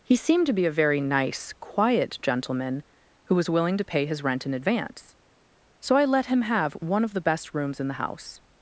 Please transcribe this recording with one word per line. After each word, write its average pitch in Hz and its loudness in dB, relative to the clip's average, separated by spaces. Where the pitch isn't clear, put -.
He 254 6
seemed 330 2
to 277 0
be 185 2
a 165 2
very 151 2
nice, 139 -2
quiet 208 0
gentleman, 131 -2
who 185 2
was 175 2
willing 170 2
to 196 -2
pay 143 -2
his 147 -6
rent 131 -2
in 135 -2
advance. 165 -4
So - 2
I 285 6
let 269 0
him 254 2
have 214 0
one 190 -2
of 214 -4
the 190 -2
best 160 -2
rooms 143 -4
in 135 -2
the 135 -4
house." - -10